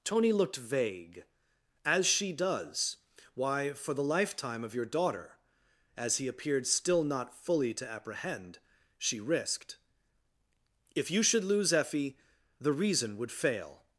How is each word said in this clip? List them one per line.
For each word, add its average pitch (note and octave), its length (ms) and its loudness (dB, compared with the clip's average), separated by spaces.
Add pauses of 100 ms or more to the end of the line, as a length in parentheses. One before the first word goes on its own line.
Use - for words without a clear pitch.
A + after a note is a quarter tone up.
Tony A3+ 300 4
looked F#3+ 240 2
vague. G2+ 680 -4 (580)
"As E3+ 220 4
she G3 260 2
does?"" E3 640 -2 (360)
Why, C#3 400 0
for - 200 -6
the C#3+ 100 0
lifetime C#3+ 600 -2
of A2 100 -8
your A#2+ 120 0
daughter." C3 520 -2 (580)
As A#2 220 -2
he C3+ 100 -4
appeared C3 380 -2
still F3 380 2
not C3+ 320 -2
fully C#3 400 0
to B2+ 120 -10
apprehend, G#2+ 720 -8 (380)
she - 220 -4
risked:" - 580 -2 (1160)
If D3+ 160 -2
you G#3 100 4
should F#3 220 4
lose G3 300 4
Effie C#3+ 440 0 (420)
the C#3+ 140 2
reason C3+ 440 0
would A#2+ 140 -6
fail." G2+ 540 -4 (120)